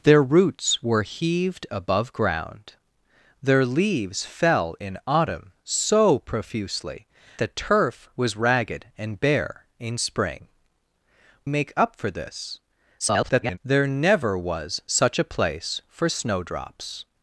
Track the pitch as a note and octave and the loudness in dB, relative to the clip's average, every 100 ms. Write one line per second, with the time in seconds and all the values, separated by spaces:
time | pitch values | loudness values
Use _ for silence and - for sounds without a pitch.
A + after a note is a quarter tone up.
0 | D3 D3+ B2+ D#3+ F#3+ - - - A#2+ A2 | 8 6 8 4 4 0 -2 0 2 0
1 | G2+ - E3 F3 F#3 F3 - G2+ F#2 G2 | 0 -4 -2 0 -2 -4 -8 -6 0 0
2 | A#2 - G#2 D#2+ E2 G#2+ - _ _ _ | 0 -2 0 0 -6 -14 -20 _ _ _
3 | _ _ _ _ C3 C3+ B2+ C3+ G#3 D#3+ | _ _ _ _ 2 4 4 2 0 0
4 | G2 F#2+ - - E3+ C#3 E2 E2 G2 F#2 | -4 -8 -10 0 2 2 0 -6 -10 -8
5 | - D#3 D#3+ E2+ - _ - - - G#3+ | 0 0 0 -4 -10 _ -6 -4 2 4
6 | G#3+ B2+ - A#2 - A2+ F#2+ - D#2 C2 | 6 4 0 -6 -4 -8 -6 -8 -8 -12
7 | _ _ - - A2+ - - G#3+ D3 - | _ _ -20 -6 -6 -6 0 2 2 -4
8 | - - B2 G#2 A#2+ B2+ A2 D2+ - - | -16 -4 -4 0 2 2 0 -8 -12 -10
9 | G#2+ G#2 C#3 C#3 D#2 - _ _ A2+ A#2 | -10 -2 0 0 -2 -10 _ _ -8 -6
10 | - - F#2 C2 - _ _ _ _ _ | -4 -2 -2 -4 -18 _ _ _ _ _
11 | _ _ _ _ - D3 D3 - D3 - | _ _ _ _ -4 -4 -2 0 0 0
12 | G#2+ E2+ A#1+ - - - _ _ _ _ | -6 -6 -10 -12 -14 -16 _ _ _ _
13 | - F#2+ - B2+ F2 F#2 A#2+ C#3 C#3 C3+ | -2 0 2 0 0 -8 0 2 2 0
14 | E3 G#3 A#2+ F#2+ F2 E2 D2+ - - - | 2 2 2 -2 -2 -4 -6 -10 -4 2
15 | B2 - D#3+ - F2+ D2 - - _ - | 2 2 -2 0 -2 -2 -8 -10 _ -4
16 | E3 - B2 F#2+ F2 D#2 - - - - | -2 -2 -2 -4 -4 -8 -10 -14 -16 -16
17 | - _ | -18 _